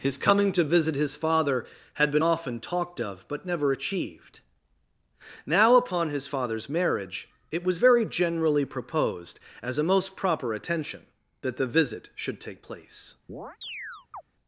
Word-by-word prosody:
His 135 0 +3
coming 200 +4 +4
to 175 - +5
visit 160 -1 +2
his 145 0 +1
father 155 -5 +1 0.3
had 150 0 +3
been 150 +1 +2
often 160 -8 0
talked 175 +1 -4
of 100 -4 -6
but 145 +5 -7
never 155 -6 0
achieved. 135 - -4 1.1
Now, 215 - +6
upon 180 -10 +3
his 140 -1 -2
father's 125 -4 -3
marriage, 120 - -2 0.2
it 170 +3 -4
was 180 -2 +1
very 240 -1 +6
generally 160 -6 +1
proposed, 125 - -3 0.2
as 130 +3 -2
a - - +3
most 190 +2 +2
proper 155 - -1
attention, 155 +8 -3 0.3
that 130 -2 -4
the 135 - 0
visit 125 -2 0
should - - -1
take - - -8
place. - - -5
155 Hz, 145 wpm, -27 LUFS, 130-175 Hz, 1.1 s, Now